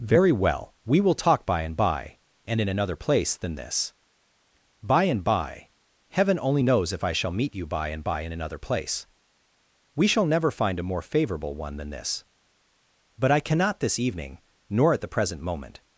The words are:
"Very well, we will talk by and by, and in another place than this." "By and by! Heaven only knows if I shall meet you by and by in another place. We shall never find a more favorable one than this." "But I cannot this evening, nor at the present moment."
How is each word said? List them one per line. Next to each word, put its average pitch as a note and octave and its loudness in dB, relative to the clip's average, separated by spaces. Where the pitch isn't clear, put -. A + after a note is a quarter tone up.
"Very A#2+ 6
well, F#2+ 0
we C3+ 4
will G3 4
talk - 2
by E2+ 0
and D#2+ -4
by, E2 0
and A2+ -2
in G#2+ 0
another F#2+ 0
place A#2 0
than E2+ -6
this." - -6
"By D3 2
and C3 0
by! E2 -2
Heaven F#3+ 2
only C#3 2
knows B2 4
if F#2 -4
I F2+ 0
shall F2 -2
meet A#2 -2
you F2+ -6
by D#2 -4
and D#2 -6
by F2 -2
in D#2+ -8
another D#2+ -6
place. - -6
We E3+ 4
shall G#3+ 4
never D#3+ 2
find G2 0
a F2+ -4
more F2+ -2
favorable E2 -2
one D2 -8
than D2 -8
this." - -8
"But C3 2
I D3 4
cannot F3+ 0
this A#2+ 0
evening, E2+ -4
nor C3 4
at - -2
the - -10
present F#2 -2
moment." D#2+ -8